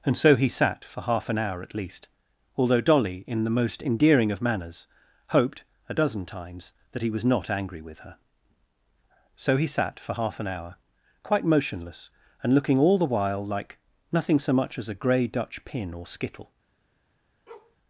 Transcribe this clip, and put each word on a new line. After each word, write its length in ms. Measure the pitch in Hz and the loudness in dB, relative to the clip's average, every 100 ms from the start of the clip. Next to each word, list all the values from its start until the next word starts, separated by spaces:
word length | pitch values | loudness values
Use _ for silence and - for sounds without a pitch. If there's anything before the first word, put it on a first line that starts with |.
And 140 | - 123 | 0 4
so 180 | 160 | 6
he 140 | 123 131 | 6 4
sat 360 | - 120 95 | 2 0 0
for 180 | - - | -12 -8
half 280 | 113 117 - | -2 -2 0
an 80 | 110 | -2
hour 240 | 107 90 | -2 -4
at 120 | - | -6
least, 340 | 107 92 - - _ _ _ _ - | -8 -8 -10 -18 _ _ _ _ -2
although 240 | 123 123 | 2 4
Dolly, 440 | 117 147 101 92 110 | 6 4 2 -6 -6
in 160 | 113 | -2
the 60 | 113 | 0
most 320 | 117 117 - | 0 0 -2
endearing 500 | 151 113 151 139 107 | -4 2 6 6 4
of 100 | 98 | 0
manners, 460 | 120 107 85 - - _ _ _ _ | -2 -2 -6 -14 -18 _ _ _ _
hoped, 360 | 151 123 - _ _ - | 2 2 -4 _ _ -6
a 60 | |
dozen 340 | 110 151 110 87 | -2 -2 -2 -8
times, 460 | 98 87 90 - _ _ | -10 -12 -14 -16 _ _
that 100 | 127 | -4
he 80 | 113 | -4
was 140 | 107 | 0
not 260 | 120 117 87 | 2 2 0
angry 320 | 98 98 85 | -4 -4 -10
with 180 | 80 78 | -14 -16
her. 160 | - - _ _ _ _ _ _ _ _ _ _ _ | -18 -20 _ _ _ _ _ _ _ _ _ _ _
So 220 | - - 135 | -6 0 2
he 100 | 156 | 0
sat 320 | - 92 - | -2 -4 -6
for 160 | - | -8
half 280 | 107 113 - | -4 -4 -4
an 80 | 104 | -6
hour, 280 | 90 85 - _ _ _ _ | -6 -10 -16 _ _ _ _
quite 220 | - 208 | -2 0
motionless, 680 | 180 156 139 92 85 - - _ _ _ | 4 2 2 -8 -10 -14 -18 _ _ _
and 120 | 120 | 2
looking 240 | 135 139 131 | 2 4 4
all 200 | 160 196 | 4 4
the 60 | |
while 400 | 160 113 98 98 | 2 0 0 -2
like 340 | 101 101 - - _ _ _ | -4 -6 -8 -18 _ _ _
nothing 260 | 165 156 147 | -4 2 2
so 140 | - | 4
much 260 | 131 - - | 0 0 -6
as 100 | 107 | -10
a 60 | |
grey 320 | 98 127 127 117 | -4 0 2 0
Dutch 380 | 123 - - | -4 -6 -10
Pin 300 | - 123 92 | -10 -8 -6
or 120 | 85 87 | -8 -12
Skittle. 460 | - 123 - - _ _ _ _ _ _ _ _ _ _ 440 _ _ | -8 -10 -10 -20 _ _ _ _ _ _ _ _ _ _ -20 _ _